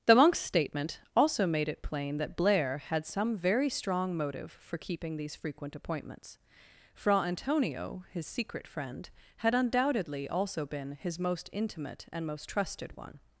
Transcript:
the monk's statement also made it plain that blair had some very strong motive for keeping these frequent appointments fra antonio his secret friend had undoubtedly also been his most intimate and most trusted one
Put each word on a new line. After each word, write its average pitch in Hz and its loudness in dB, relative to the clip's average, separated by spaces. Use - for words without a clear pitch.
the 226 12
monk's 311 8
statement - 0
also 269 4
made 156 2
it - -8
plain 143 -4
that 147 -4
blair 165 2
had 160 0
some 220 -2
very 208 2
strong 185 -2
motive 151 -4
for - -8
keeping 160 -6
these 151 -6
frequent 143 -8
appointments - -8
fra 202 4
antonio 180 -2
his 165 -6
secret - -6
friend 143 -8
had 226 2
undoubtedly 240 0
also 180 -2
been 139 -6
his 170 -4
most 180 -2
intimate 196 -6
and 165 -4
most 151 -8
trusted - -4
one - -14